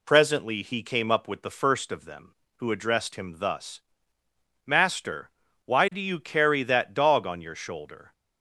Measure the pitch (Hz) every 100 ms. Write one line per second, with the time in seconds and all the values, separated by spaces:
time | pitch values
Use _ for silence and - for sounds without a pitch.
0 | - 147 147 147 104 107 95 120 104 123
1 | 110 110 - 101 101 - 139 127 - 85
2 | - 73 80 _ _ _ 120 104 110 117
3 | - - 92 82 98 78 - - _ _
4 | _ _ _ _ _ _ - 151 180 -
5 | - 76 - _ _ _ - 127 196 190
6 | 190 175 - 160 151 143 120 123 - 101
7 | 151 139 95 87 82 78 - 82 76 -
8 | 76 _ _ _